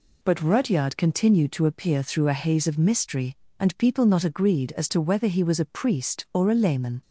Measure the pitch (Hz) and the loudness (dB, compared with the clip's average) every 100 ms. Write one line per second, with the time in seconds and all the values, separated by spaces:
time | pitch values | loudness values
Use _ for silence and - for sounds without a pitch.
0 | _ _ - 165 156 220 277 170 139 - | _ _ -2 0 2 0 2 0 -2 0
1 | 170 - 220 196 143 - 160 - 175 143 | -2 2 2 4 2 0 -2 -2 -2 -2
2 | 135 - 147 139 156 160 160 151 170 233 | -2 -2 0 0 0 0 0 0 0 0
3 | - 139 127 - - _ 196 - 247 247 | -4 -4 -6 -8 -20 _ -2 2 0 2
4 | 233 180 170 - 202 160 127 - 151 175 | 2 4 0 0 0 2 -2 -4 -2 -2
5 | 156 202 220 180 170 165 160 - 262 147 | 0 0 0 0 0 0 -2 -2 -2 -2
6 | - - - 185 190 233 196 135 123 123 | -4 -10 -6 0 2 2 2 0 -4 -8
7 | _ | _